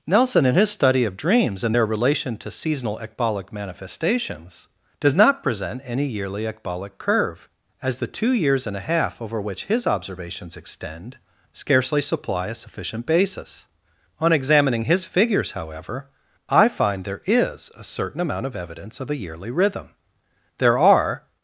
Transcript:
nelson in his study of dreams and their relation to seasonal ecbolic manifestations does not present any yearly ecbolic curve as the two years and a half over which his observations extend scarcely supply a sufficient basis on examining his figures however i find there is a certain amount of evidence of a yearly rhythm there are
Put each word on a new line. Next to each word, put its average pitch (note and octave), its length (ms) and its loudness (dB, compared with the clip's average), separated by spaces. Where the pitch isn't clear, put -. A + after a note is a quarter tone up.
nelson F#3 400 4
in B2+ 80 4
his G#3+ 160 4
study C3 320 4
of G2+ 120 0
dreams D3 480 0
and A2+ 120 2
their A#2 120 4
relation A2+ 520 0
to - 120 -8
seasonal B2 500 -4
ecbolic A2 520 -4
manifestations G2 1160 -6
does C#3 160 4
not A#3+ 280 4
present G#2 420 -4
any C3 220 -2
yearly G#2 380 -4
ecbolic G2 540 -6
curve E3 520 -2
as C3 160 -2
the A#2 100 -4
two A#3+ 240 -2
years C#3 340 2
and G2+ 100 -4
a F#2 100 -8
half C#3+ 340 -2
over A2 220 -4
which G2 240 -6
his A#3 200 0
observations F2+ 680 -4
extend E2+ 640 -10
scarcely C3+ 480 2
supply F#2+ 480 -2
a A2+ 60 -6
sufficient - 520 -8
basis E3+ 640 -2
on E3 120 4
examining C#3 520 4
his E3+ 220 2
figures G3 460 2
however D#2+ 580 -8
i E3 200 6
find G2+ 360 0
there G2 220 -6
is F3+ 520 0
a A2 60 -12
certain A2 360 -4
amount A2+ 260 -2
of C3 100 -6
evidence E2+ 440 -8
of C3 100 -6
a D3 60 -2
yearly F2+ 340 -8
rhythm C#3+ 400 -2
there B2 200 4
are C3+ 460 4